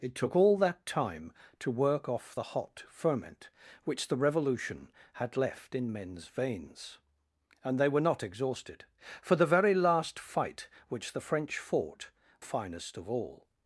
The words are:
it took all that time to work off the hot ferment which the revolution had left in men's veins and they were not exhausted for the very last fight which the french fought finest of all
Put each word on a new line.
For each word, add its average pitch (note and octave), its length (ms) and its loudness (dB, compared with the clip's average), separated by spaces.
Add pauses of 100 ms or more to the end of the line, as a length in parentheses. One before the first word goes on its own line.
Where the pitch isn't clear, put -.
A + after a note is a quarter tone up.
it B2+ 140 -8
took D#3+ 200 0
all G3+ 220 8
that F#3+ 300 2
time E2 440 -2 (280)
to - 100 -2
work C#3 400 0
off - 260 -6
the - 220 -6
hot - 320 -6
ferment A#2 600 -2 (340)
which - 240 -4
the C#3+ 80 0
revolution C3+ 760 0 (220)
had - 220 -6
left C3 400 -2
in B2 160 -2
men's F#2 360 -10
veins A2 720 -6 (640)
and C3 120 0
they C#3+ 120 6
were D3 100 4
not D#3 240 2
exhausted A#2+ 600 -6 (360)
for - 140 4
the E3 100 6
very F#3+ 280 6
last F3 440 2
fight - 520 -6 (180)
which - 240 -8
the C3 80 -4
french D3+ 380 -2
fought - 540 -4 (300)
finest F#2 560 -6
of F#2 120 -10
all F#2+ 380 -4 (180)